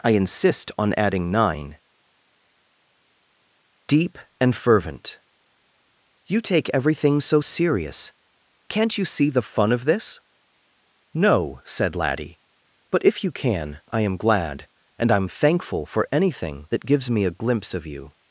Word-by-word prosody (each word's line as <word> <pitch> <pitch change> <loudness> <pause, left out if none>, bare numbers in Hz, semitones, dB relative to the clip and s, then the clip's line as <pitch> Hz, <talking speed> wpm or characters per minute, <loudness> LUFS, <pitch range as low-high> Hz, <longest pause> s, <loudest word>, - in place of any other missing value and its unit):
"I 115 - +4
insist 100 -4 +2
on 105 -1 +1
adding 95 -4 0
nine. 80 -9 0 2.1
Deep 155 +5 +2 0.2
and 125 -1 +3
fervent!" 110 -7 0 1.1
"You 210 +5 0
take 180 -8 0
everything 145 +1 +2
so 150 +1 +4
serious. 150 - 0 0.6
Can't 220 +1 0
you 195 - 0
see 145 -4 +2
the 130 -3 +1
fun 105 0 0
of 125 +1 -1
this?" 170 +8 +1 0.9
"No," - - +2
said - - -1
Laddie. - - -4 0.5
"But - - 0
if 395 - +4
you 190 - -1
can, 85 - -3
I 115 -1 -1
am 100 -3 -1
glad, 90 -9 0 0.3
and 115 0 +2
I'm 95 -3 +2
thankful 160 - 0
for - - -2
anything 85 - -1
that - - -3
gives 135 -3 +2
me 105 -4 +1
a 90 - 0
glimpse 115 +2 -1
of 85 -3 -7
you." 70 -2 -12
115 Hz, 140 wpm, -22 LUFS, 95-150 Hz, 2.1 s, I